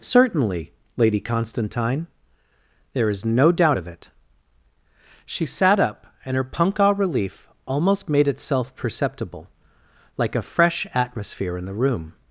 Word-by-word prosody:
'Certainly, 145 - +3 0.2
Lady 110 -3 +3
Constantine; 115 +5 -2 0.9
there 115 -5 +1
is 100 +1 -4
no 130 +9 +5
doubt 165 - +4
of 90 -2 -5
it.' 85 -2 -16 1.1
She - - -3
sat - - +4
up, - - -1 0.2
and 130 0 -4
her 130 - +1
punkah 195 +9 +2
relief 175 - -2 0.2
almost 190 +9 +1
made 145 -2 +3
itself 130 -2 -1
perceptible 120 - -4 0.7
like - - -1
a - - 0
fresh 170 0 +2
atmosphere 110 -7 -2
in 90 - -7
the 95 +1 -8
room. 105 -9 -1
125 Hz, 130 wpm, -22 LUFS, 105-160 Hz, 1.1 s, no